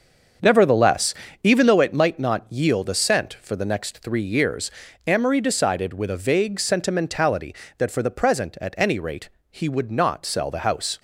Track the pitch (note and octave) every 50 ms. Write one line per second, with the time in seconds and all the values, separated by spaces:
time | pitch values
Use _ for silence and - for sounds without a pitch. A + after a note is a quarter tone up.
0 | _ _ _ _ _ _ _ _ - G#3 A#3+ A#3 G3+ C#3 A#2+ A2 A#2 G#2 C#2+ -
1 | - - - - - - - _ - G3 B3 A#3 C4+ A#3 G#3+ F3+ C#3+ - C#3 D3
2 | D#3+ F3 F3 - C3 B2 A2+ - - _ A#2+ B2 D#3 D#3+ A#2+ F#2+ F#2+ G2 F2+ -
3 | - - G#3+ D#3 F2+ - - - _ - G#2+ F#2 G2 G#2 G#2 G2+ - - - -
4 | - A2+ A#2 A#2 G#2 F#2+ G#2 C#3+ D3 F#2 B1 - - - - - - - - _
5 | _ D#3 F3+ A3 A#3+ B3+ C#4 C#4 A3 C4 - - - G2+ F#2 F2 F#2 F#2 F#2 F#2
6 | G#2 F#2+ F#2+ F2+ F#2+ C3 D3 F#3 G#3 A3 G3+ G3 - - G3 F#3 F3 - F3+ F3+
7 | E3 D#3+ - - D#3+ D3+ A2 F2 D#2+ D2 - - - - _ _ B2+ A#2 - C3
8 | A2+ A#2+ - - - C4 B3 C#3 G2+ - - - G#2 F#2+ - - G3 G#3 C#3+ F#2+
9 | E2 E2 D2 D2+ - - _ _ _ _ _ - E3 D3+ C3+ C3+ B2 A2 A2 C3+
10 | F3 B2+ C#2+ - - - - F2+ C#2 C#2+ C#2+ E2 - A2+ F2+ - - - - -